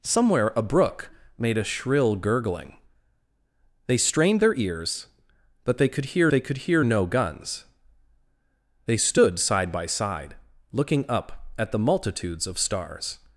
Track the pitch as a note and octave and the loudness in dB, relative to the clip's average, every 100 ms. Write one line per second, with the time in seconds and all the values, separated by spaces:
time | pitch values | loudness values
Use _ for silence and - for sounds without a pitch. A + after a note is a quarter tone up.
0 | - A3+ A#3+ D#3+ G#2+ - A2 D3 D3+ - | 0 2 4 4 4 0 0 2 2 0
1 | - - - - A#2 A2 G#2 - B2 C#3+ | -16 -20 -20 -4 -2 0 -2 -6 0 2
2 | A#2+ G2+ G2+ A#2+ G#2+ E2+ C#2 - _ _ | 2 2 0 0 -2 -6 -10 -20 _ _
3 | _ _ _ _ _ _ _ _ - B2+ | _ _ _ _ _ _ _ _ -2 0
4 | - - E3+ G#3+ A3 C3+ G2 E2 E2 - | 2 4 4 4 2 2 -4 -4 -6 -8
5 | - _ _ _ _ _ - B2 C#3 - | -12 _ _ _ _ _ -4 0 0 0
6 | C3+ F3+ E3 C#3 - C3+ - E3 A#2+ A2 | -4 2 4 4 0 -6 0 2 4 2
7 | F2+ B2 F#2+ C#2+ - - - _ _ _ | 2 0 0 -4 -12 -12 -14 _ _ _
8 | _ _ _ _ _ _ _ _ - A2+ | _ _ _ _ _ _ _ _ -2 0
9 | - - A#2+ F2 - G2 F2+ E2+ E2+ - | 2 4 4 4 0 0 0 -4 -6 -4
10 | G#2 E2+ C#2+ - - - _ A#2+ D3 C#3+ | -4 -4 -10 -18 -20 -20 _ -4 0 0
11 | C3 A2+ - - - - A2 G#2+ A#2 F#3 | 0 -4 -4 -12 -12 -6 -4 0 2 0
12 | G#2+ - F2+ E2 F#2+ F2+ - G2 D#2+ D#2+ | -2 -6 -8 -6 -8 -4 -4 -4 -8 -12
13 | - - - | -12 -14 -20